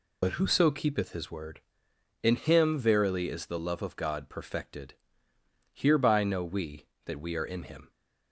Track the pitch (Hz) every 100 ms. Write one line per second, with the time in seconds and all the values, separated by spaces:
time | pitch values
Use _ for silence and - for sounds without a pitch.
0 | _ _ 92 90 185 - 165 143 151 143
1 | - 85 - 80 78 78 _ _ _ _
2 | _ _ 113 117 - 165 156 156 113 104
3 | 101 92 87 82 - 85 85 87 98 -
4 | 78 76 73 - - 80 - 73 67 _
5 | _ _ _ _ _ _ _ - 139 151
6 | 127 107 101 95 87 98 78 73 _ _
7 | - 73 85 80 78 92 - - - _
8 | _ _ _